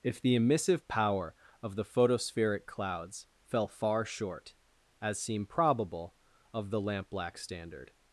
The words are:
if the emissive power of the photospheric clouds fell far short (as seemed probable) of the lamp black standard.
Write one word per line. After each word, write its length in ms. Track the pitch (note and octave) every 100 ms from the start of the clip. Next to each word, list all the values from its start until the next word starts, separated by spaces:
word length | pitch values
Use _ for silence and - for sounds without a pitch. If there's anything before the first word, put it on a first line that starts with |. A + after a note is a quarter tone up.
if 180 | B2+ B2+
the 140 | C3
emissive 520 | B2 A#2 D#3 - F3 -
power 480 | A2 G#2+ G2 E2 - - _
of 140 | A2+
the 100 | G2
photospheric 800 | G2+ - B2 A#2+ - - A2 G2+
clouds 640 | - - G2 E2+ F2 - - _
fell 220 | _ A#2+ G#2
far 360 | - G#2+ A2
short 520 | A2 - G2+ D#2+ - _ _ _ _ _
(as 200 | A2 G#2
seemed 280 | - G#2+ G#2
probable) 680 | - D#3+ A#2+ F#2+ E2 E2+ _ _ _ _
of 180 | A#2 G2+
the 80 | G#2+
lamp 300 | G2+ G2 F#2+
black 280 | G2 F2 -
standard. 540 | - F2+ E2+ D#2 B1+ _ _